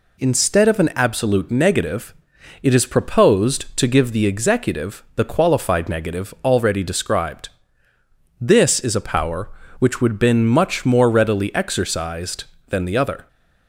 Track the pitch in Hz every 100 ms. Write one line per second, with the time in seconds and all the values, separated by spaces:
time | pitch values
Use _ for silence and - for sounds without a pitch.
0 | _ _ 131 123 - 202 214 214 160 -
1 | 123 110 110 98 - 123 170 139 82 98
2 | - - _ _ - - 139 127 - -
3 | - - 190 98 113 135 - - 127 135
4 | 123 113 104 101 120 233 120 76 85 -
5 | - - 110 - 170 143 - 87 85 82
6 | 85 85 98 - 131 127 113 98 90 95
7 | - 101 82 69 - _ _ _ _ _
8 | _ _ _ _ 120 226 175 - 120 101
9 | - 82 80 85 107 - - - 123 -
10 | 120 104 120 117 113 131 185 - 131 123
11 | 120 113 110 101 104 - 190 - 92 82
12 | 82 85 90 - - _ _ 98 90 107
13 | 143 - - _ _ _